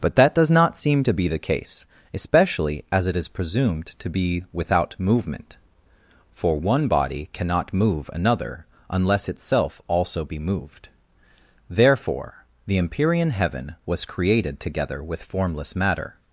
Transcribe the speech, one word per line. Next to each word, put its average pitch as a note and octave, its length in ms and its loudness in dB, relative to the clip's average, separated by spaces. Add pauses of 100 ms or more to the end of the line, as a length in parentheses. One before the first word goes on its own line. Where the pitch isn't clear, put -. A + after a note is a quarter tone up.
But F2+ 140 -2
that C3+ 200 6
does D#3+ 160 4
not E3 240 4
seem C#3+ 280 2
to B2 100 2
be F2 140 0
the D#2 120 0
case, - 460 -4 (280)
especially D#2+ 800 2
as F#2 160 2
it F#2 80 -2
is F2 120 -2
presumed F2 580 -2 (140)
to - 100 -8
be F2 420 0
without E2+ 480 0
movement; F#2+ 580 -2 (760)
for D#2+ 260 0
one A#2 300 0
body C#2 440 0
cannot F2 420 -2
move F#2 380 0
another F2 540 -2 (220)
unless F#2 400 0
itself F#2 580 -2
also F2 380 -2
be D#2 140 -8
moved. E2 500 -6 (800)
Therefore G#2+ 760 2 (200)
the G2 120 2
empyrean D#3+ 520 0
heaven E2 540 -4
was F2 200 -2
created F#2 560 0
together C#2+ 420 -6
with D#2+ 200 -6
formless F2 520 -4
matter. F#2 440 -2 (140)